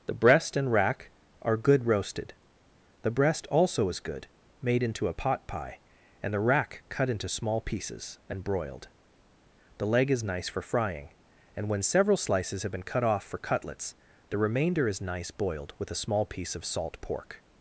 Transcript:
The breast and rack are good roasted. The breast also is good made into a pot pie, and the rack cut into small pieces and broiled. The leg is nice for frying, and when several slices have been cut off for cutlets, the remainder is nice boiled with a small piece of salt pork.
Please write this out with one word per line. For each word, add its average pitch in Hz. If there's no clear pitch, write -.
The -
breast 123
and 135
rack 104
are 113
good 127
roasted. -
The 113
breast 139
also 147
is 87
good 71
made 123
into 113
a 85
pot -
pie, 71
and 101
the 104
rack 123
cut 131
into 113
small 113
pieces -
and 95
broiled. 78
The 107
leg 127
is 123
nice 92
for 92
frying, 90
and 104
when 104
several 196
slices 95
have 95
been 95
cut 120
off 107
for -
cutlets, -
the 104
remainder 135
is 98
nice 90
boiled 80
with -
a -
small 107
piece -
of 85
salt -
pork. -